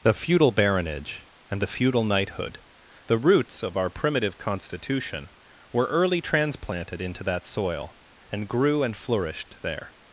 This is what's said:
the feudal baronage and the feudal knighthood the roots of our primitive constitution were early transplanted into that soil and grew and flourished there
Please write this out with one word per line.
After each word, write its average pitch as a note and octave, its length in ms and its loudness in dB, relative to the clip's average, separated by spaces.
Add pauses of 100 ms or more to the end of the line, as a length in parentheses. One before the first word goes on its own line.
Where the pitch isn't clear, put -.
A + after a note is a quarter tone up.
the A2 120 6
feudal E3 340 4
baronage F#2 760 0 (240)
and G2+ 100 -2
the G#2+ 60 0
feudal B2+ 360 2
knighthood G2 560 -2 (480)
the A2+ 100 4
roots D3 460 4
of F#2 120 -6
our F#2 140 2
primitive A#2+ 480 -2
constitution F#2+ 920 -6 (440)
were B2 140 2
early F3 340 2
transplanted A#2 800 -2
into F#2 240 -6
that F2+ 200 -2
soil E2+ 520 -4 (340)
and G#2 160 -4
grew C#3+ 380 2
and A2 100 -4
flourished F#2+ 680 -4
there - 360 -6 (160)